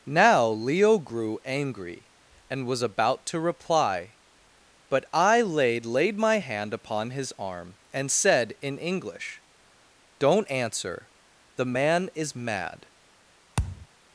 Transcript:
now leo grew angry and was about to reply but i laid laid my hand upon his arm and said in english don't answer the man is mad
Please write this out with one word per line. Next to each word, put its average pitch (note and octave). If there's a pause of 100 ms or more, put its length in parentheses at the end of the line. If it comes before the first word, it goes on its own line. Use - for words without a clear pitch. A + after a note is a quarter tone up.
now D#3
leo D3+
grew A2+
angry A#2+ (380)
and C3+
was A#2+
about A#2
to E3
reply C#3 (720)
but C3+
i G3+
laid C3
laid D3+
my A3
hand G#2+
upon A2+
his C3+
arm F2+ (140)
and C#3
said C3+
in C#3
english D3+ (800)
don't D#3
answer A2+ (460)
the B2+
man D3+
is D#3
mad G#2+ (1300)